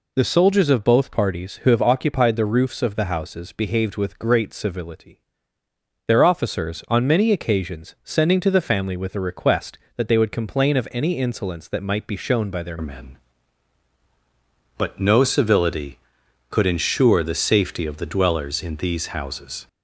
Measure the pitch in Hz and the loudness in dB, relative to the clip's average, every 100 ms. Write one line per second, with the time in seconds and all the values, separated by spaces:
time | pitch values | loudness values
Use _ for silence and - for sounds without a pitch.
0 | _ - 123 170 190 202 147 123 110 123 | _ -2 2 4 4 4 2 2 4 2
1 | - - 101 87 92 - 131 113 110 131 | 2 -2 -2 -2 -10 0 2 4 4 2
2 | 151 - 120 110 104 117 131 - 120 107 | 0 2 0 2 0 2 0 -2 -4 -2
3 | 95 85 80 - 85 - 104 113 110 104 | -4 -4 -6 -12 -12 -6 -2 0 -2 -2
4 | 101 - 113 117 110 - 104 90 82 80 | -6 -4 0 0 0 -6 -6 -6 -10 -14
5 | - - _ _ _ _ _ _ _ _ | -18 -20 _ _ _ _ _ _ _ _
6 | - 117 165 180 110 - 80 82 - 117 | 0 4 4 2 -4 -4 -6 -8 -2 0
7 | 131 165 226 202 - 101 87 82 85 _ | 2 2 2 0 2 0 0 -10 -14 _
8 | - - 160 185 190 185 - 101 95 90 | -4 0 2 2 2 0 0 -2 -2 -4
9 | 92 104 92 - 139 87 - - _ - | -4 -4 -4 -2 0 0 -4 -18 _ -6
10 | 110 113 110 - 110 135 139 143 117 120 | 0 2 2 -2 -4 0 2 0 -2 -4
11 | 123 127 127 117 95 85 - 92 98 104 | -2 -2 -4 -4 -6 -8 -6 -6 -2 -4
12 | - 101 - 123 104 90 85 85 76 67 | -4 -8 -2 -2 0 -4 -6 -8 -8 -10
13 | 65 67 _ _ _ _ _ _ _ _ | -16 -20 _ _ _ _ _ _ _ _
14 | _ _ _ _ _ _ _ - 92 - | _ _ _ _ _ _ _ -4 -4 0
15 | 95 113 135 - 107 101 85 80 71 - | 4 4 4 2 4 4 2 -2 -8 -14
16 | _ _ _ _ _ - 95 85 - - | _ _ _ _ _ 0 0 0 -4 2
17 | 127 92 80 80 - 107 90 - 78 76 | 4 4 0 -4 2 2 2 -4 -6 -6
18 | 80 98 92 82 71 71 85 78 90 85 | -6 0 2 0 -4 -6 -6 -6 -4 -4
19 | - 80 69 - - - - _ | -6 -8 -8 -12 -14 -16 -16 _